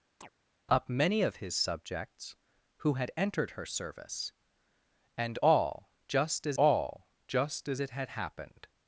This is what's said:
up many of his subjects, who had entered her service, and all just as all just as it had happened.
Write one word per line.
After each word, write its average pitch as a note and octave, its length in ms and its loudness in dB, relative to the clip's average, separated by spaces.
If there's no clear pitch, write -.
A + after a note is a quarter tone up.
up C3 180 4
many E3+ 340 2
of B2 160 0
his F#2 180 -6
subjects, - 800 -4
who D3 160 0
had B2+ 220 -2
entered F3 360 -2
her F2 140 -8
service, - 640 -8
and A#2 240 -4
all C3 480 4
just C#3+ 360 0
as C#3+ 120 -2
all C3 520 4
just - 380 -2
as C3+ 120 -2
it C#3 100 -4
had C3 200 -6
happened. - 580 -8